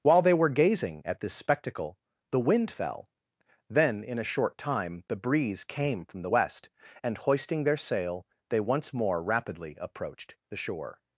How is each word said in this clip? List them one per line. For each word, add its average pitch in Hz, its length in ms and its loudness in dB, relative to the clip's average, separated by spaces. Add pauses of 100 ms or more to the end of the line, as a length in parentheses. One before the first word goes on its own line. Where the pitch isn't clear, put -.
While 170 200 8
they 180 100 8
were 160 160 4
gazing 131 560 2
at - 140 -4
this 101 160 -4
spectacle - 640 -4 (320)
the 131 80 2
wind 208 320 2
fell; - 400 -8 (600)
then 110 360 2
in 120 120 -6
a 113 60 -4
short - 340 -2
time 90 520 -4
the 110 80 -4
breeze 120 480 -2
came 139 400 -4
from - 160 -12
the 90 100 -4
west, 104 400 0 (360)
and 117 120 -2
hoisting 143 460 0
their 143 140 2
sail 92 500 -4 (240)
they 113 80 2
once 123 340 -2
more 98 300 0
rapidly 87 580 -4
approached - 540 -10 (160)
the 104 60 -10
shore. 80 440 -8 (180)